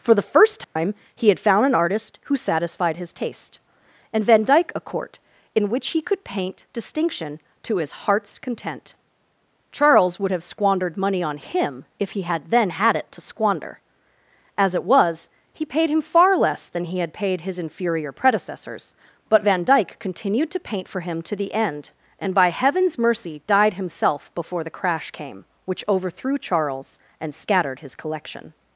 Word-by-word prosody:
For 230 -2 +6
the 205 - -2
first 435 0 +7
time 165 +6 -3 0.2
he 230 -3 +4
had 200 - +5
found 210 +4 +5
an 275 - +3
artist 200 +6 0
who 285 - 0
satisfied 170 - 0
his 175 -1 -7
taste, - - -6 0.5
and 220 -1 0
Van 220 -1 +7
Dyck 290 +9 +4
a - - -4
Court - - -8 0.3
in 210 -2 +2
which 245 +5 -1
he 325 - 0
could 395 +4 -2
paint 190 -1 -6
distinction 230 - -3 0.2
to 220 - -2
his 160 -4 -2
heart's 205 0 -1
content. 245 -3 -8 0.8
Charles 245 -12 +5
would 195 -1 -1
have 180 -3 -2
squandered 185 -2 0
money 195 -1 0
on 150 -4 -3
him 145 - -3
if 200 - -3
he 195 - -4
had 170 -4 -4
then 230 -5 +4
had 225 +7 +3
it - - -5
to - - -11
squander. - - -2 0.8
As 195 -2 +3
it 180 - -1
was, 170 -8 +4 0.2
he 310 - -5
paid 320 +3 +1
him 315 +1 +2
far 340 +5 +6
less - - +1
than 175 0 -5
he 180 +2 -5
had 170 -3 -3
paid 190 -4 -2
his 185 +1 -6
inferior 160 -2 -4
predecessors, 260 - -1 0.3
but 215 -1 +6
Van 195 -4 +3
Dyck 245 -5 +3
continued 205 - -2
to 370 - -3
paint 200 - -6
for 185 - -6
him 170 -1 -5
to 210 - -5
the 200 0 -5
end, 195 -10 -2 0.3
and 195 -2 -3
by 185 -1 +6
Heaven's 305 - +2
mercy 230 -10 0
died 210 -1 +4
himself 175 -6 -2
before 170 0 -5
the 165 - -8
crash 170 -2 -3
came, 135 - -12 0.2
which 185 -1 -4
overthrew 205 +8 -1
Charles 145 - -2 0.2
and 155 -2 -6
scattered 170 -10 +1
his 140 -4 -7
collection. 155 -1 -9
195 Hz, 180 wpm, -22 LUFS, 170-230 Hz, 0.8 s, first